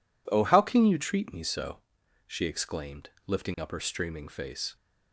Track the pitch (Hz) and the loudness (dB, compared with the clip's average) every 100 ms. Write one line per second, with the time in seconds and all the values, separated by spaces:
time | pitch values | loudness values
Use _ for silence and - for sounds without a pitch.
0 | _ _ - 107 107 185 202 240 220 160 | _ _ -2 0 6 6 8 4 6 4
1 | - 196 - - 80 - - - _ _ | 0 -2 -4 -8 -6 -6 -6 -10 _ _
2 | _ _ _ - 85 - - 85 71 73 | _ _ _ -2 -2 -2 -4 -6 -6 -12
3 | - _ - 98 - 87 78 80 - - | -18 _ -4 -2 -2 -6 -6 -6 -6 -4
4 | 85 78 73 - 67 62 - - _ _ | -4 -4 -10 -10 -10 -8 -10 -10 _ _
5 | _ | _